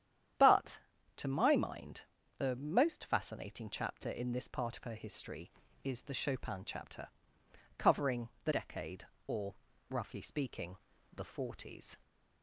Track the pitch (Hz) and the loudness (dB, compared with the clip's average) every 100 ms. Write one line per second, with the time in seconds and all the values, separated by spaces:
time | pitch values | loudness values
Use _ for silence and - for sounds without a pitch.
0 | _ _ _ _ 269 50 - - _ _ | _ _ _ _ 8 8 4 -10 _ _
1 | _ - 135 143 247 285 - - - - | _ -6 -2 4 6 6 2 -4 -10 -12
2 | - _ _ _ 135 127 147 190 320 - | -16 _ _ _ -2 -2 2 4 4 0
3 | - 104 - 113 98 - 110 - 120 - | 0 0 0 -6 -8 -8 -6 -4 -4 -4
4 | 123 - 123 123 - - 120 - 123 113 | -4 -2 -2 -2 -2 -2 -4 -4 -8 -8
5 | 107 - - 76 87 - - - 135 123 | -4 -6 -4 -10 -10 -16 -20 -8 -4 -4
6 | - 131 - 131 - 98 - - - - | -4 -2 -2 -2 -2 -4 -6 -8 -8 -10
7 | - _ _ _ _ - - - 202 151 | -10 _ _ _ _ -20 -20 4 4 6
8 | 143 123 117 - - 143 - 95 80 92 | 2 0 -4 -4 0 0 0 -6 -6 -8
9 | - _ - 113 101 - _ _ _ 131 | -12 _ -4 -2 -2 -8 _ _ _ -4
10 | 107 107 - - 135 - 87 92 _ _ | -2 -4 -2 -2 -2 -4 -8 -8 _ _
11 | _ - 98 - 127 - - 50 - - | _ -10 -8 -4 -6 -6 -10 -2 -2 -2
12 | _ _ _ _ | _ _ _ _